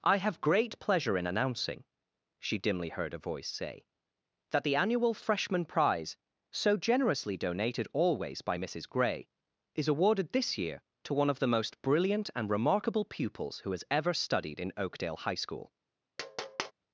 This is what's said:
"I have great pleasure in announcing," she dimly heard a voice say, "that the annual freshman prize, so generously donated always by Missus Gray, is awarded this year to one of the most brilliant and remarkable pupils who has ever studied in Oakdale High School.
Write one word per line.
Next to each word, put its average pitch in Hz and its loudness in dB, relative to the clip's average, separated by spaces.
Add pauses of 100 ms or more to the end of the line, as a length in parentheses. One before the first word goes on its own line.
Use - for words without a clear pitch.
"I 185 4
have 185 -2
great 208 2
pleasure 156 2
in 87 0
announcing," 110 -2 (560)
she - -4
dimly 92 0
heard 80 -4
a 82 -8
voice 73 -6
say, - -10 (640)
"that 143 0
the 143 2
annual 226 2
freshman 196 0
prize, 104 2 (340)
so 208 2
generously 208 2
donated 98 0
always 135 0
by 92 -2
Missus 87 -6
Gray, 117 0 (460)
is 143 0
awarded 180 2
this 254 -2
year 78 -4 (200)
to - -4
one 143 4
of 139 -2
the 123 4
most 113 0
brilliant 190 2
and 113 0
remarkable 180 2
pupils - -4
who 98 -4
has 90 -4
ever 156 2
studied 82 -2
in 92 -4
Oakdale 90 -4
High 95 -4
School. - -8 (1200)